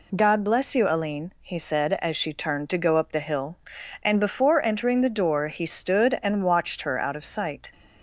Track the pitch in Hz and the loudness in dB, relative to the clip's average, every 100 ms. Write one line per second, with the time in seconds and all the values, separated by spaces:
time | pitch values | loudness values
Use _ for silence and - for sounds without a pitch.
0 | _ 185 208 214 202 233 269 262 202 165 | _ 2 4 4 2 2 2 2 2 2
1 | 156 147 170 - - 175 - 151 151 185 | -2 -6 -8 -12 -8 -4 0 0 0 0
2 | 165 156 160 151 165 147 147 180 165 160 | -2 -2 -4 -4 -4 -4 -2 0 2 2
3 | 156 156 151 143 139 175 - - - - | 2 -4 -2 -4 -4 -12 -18 -18 -16 -6
4 | 208 208 202 - 269 320 - 214 240 247 | 0 2 0 2 4 4 2 0 0 2
5 | 254 220 170 147 151 - 165 - - 196 | 0 2 2 2 -2 -4 -2 -2 0 2
6 | 247 - 202 208 180 175 165 - 151 127 | 2 2 -2 0 2 2 0 -4 -4 -2
7 | 135 147 - - 180 139 - _ - - | -4 -4 -4 -2 -4 -8 -14 _ -20 -20